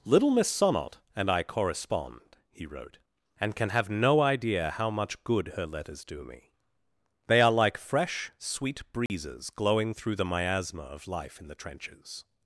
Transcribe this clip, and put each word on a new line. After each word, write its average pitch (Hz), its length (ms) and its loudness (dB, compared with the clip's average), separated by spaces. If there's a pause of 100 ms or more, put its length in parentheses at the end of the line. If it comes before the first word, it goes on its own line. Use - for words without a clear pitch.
"Little 202 280 6
Miss 240 180 2
Sonnot 127 480 0 (180)
and 98 140 0
I 87 140 2
correspond," 80 920 -4 (140)
he - 160 -12
wrote, 71 320 -12 (420)
"and 104 160 -2
can 110 140 -2
have 110 180 0
no 120 320 4
idea 113 520 0
how 110 180 -2
much 104 340 -4
good 98 260 2
her 90 180 -4
letters 76 360 -10
do 73 200 -12
me. 62 300 -16 (720)
They 113 120 6
are 117 120 8
like 113 260 4
fresh, - 640 -2
sweet - 420 -6 (120)
breezes 78 580 -4
glowing 110 420 2
through 110 220 -2
the 98 100 2
miasma 87 600 -2
of 69 220 -12
life 82 320 -8
in 73 100 -16
the 76 120 -14
trenches." - 640 -14 (200)